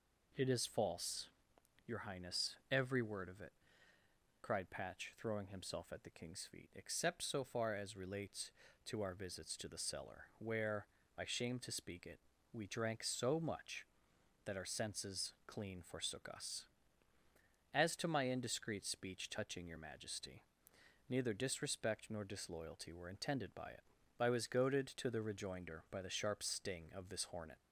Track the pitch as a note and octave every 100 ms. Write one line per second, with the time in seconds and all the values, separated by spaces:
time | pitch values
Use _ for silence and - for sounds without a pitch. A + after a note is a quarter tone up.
0 | _ _ _ - C3 A#2+ - - G2 F2
1 | - - - _ _ - _ - - A2
2 | A2 F#2 F2+ - - - _ C3+ B2+ C3
3 | A2 G2+ F#2 G2 D#2 _ - - - -
4 | _ _ _ _ - G#2 F2+ - F#2 -
5 | - - A2+ G#2+ F#2+ G2 - E2 - E2
6 | - - E2 - - - - - - -
7 | E3+ - - C#3+ B2+ A#2+ A2+ G2+ G2+ G#2
8 | F#2 G2+ G2+ - - - - - - A2
9 | G2 F#2 F#2 - D#2+ - D2+ D#2+ - C#2+
10 | C2 - - - A2 A2 G#2+ G#2 - _
11 | _ - F#2 - B2 B2 - - - F2
12 | - - - _ _ A#2+ G2 A#2+ A2+ A2
13 | - - B2 D#3+ D#3+ F2 - - - _
14 | _ _ - _ - F#2+ F#2 - A2 F#2
15 | G2 F#2+ - - - - G2+ F2+ - -
16 | - - - - - - - _ _ _
17 | _ - - - - _ _ C3+ E3 -
18 | E3+ D3+ C3 B2+ A#2+ - - G2+ - -
19 | G2 F#2 - - G#2 - F2 D#2 D#2 C2+
20 | D#2+ - C2+ C2 - _ - - - -
21 | - B2+ B2 G2+ C3 - D3 - A2+ G#2+
22 | - A2 G2+ G2+ - E2 D#2+ - - E2+
23 | F2 G2+ - C#3 F#2+ - - - - _
24 | _ _ A#2+ A#2+ A2 B2+ C3 C#3 C3+ -
25 | B2+ A2+ A2 G2+ G2+ F#2 E2 D#2+ - G2
26 | F#2 - G#2+ G2+ - - G#2+ F2 E2 F#2+
27 | F#2 F#2 - F2 D#2+ C2 _